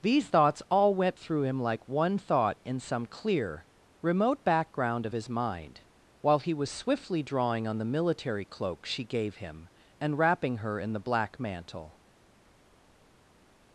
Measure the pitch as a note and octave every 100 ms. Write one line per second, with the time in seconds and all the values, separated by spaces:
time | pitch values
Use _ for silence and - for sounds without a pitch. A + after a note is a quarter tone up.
0 | G3+ C#4 A3+ E3+ D3 - - F#3+ G3+ F#3+
1 | F#3 - - D#3 C3+ C3 A#2 A2+ - C#3
2 | E3+ G3 - D3 G#2+ - - C3 - A#2+
3 | A#2 - A3 F3 G2 D2+ - _ _ _
4 | E3 F3+ A3+ C#4+ - D#3+ D#3+ - B2 A#2
5 | A2+ A#2 A2 A#2 A#2+ F2 D2 B1 - _
6 | _ _ C#3+ D3+ E3+ D3+ C#3 - - C#4
7 | - E3+ C3+ C3+ B2 A2+ A2 A2 A2 D3
8 | E3+ D#3 C#3 G#2 F#2+ - G2 E2 - -
9 | A#2 A#2+ G#2+ - E2+ D#2 E2+ _ - _
10 | D3+ D3 D#3+ F3+ C#3 A#2+ A2 G#2+ G#2 A2
11 | A2 A#2 G#2+ - A#2 F2 F2 F2+ D#2+ -
12 | _ _ _ _ _ _ _ _ _ _
13 | _ _ _ _ _ _ _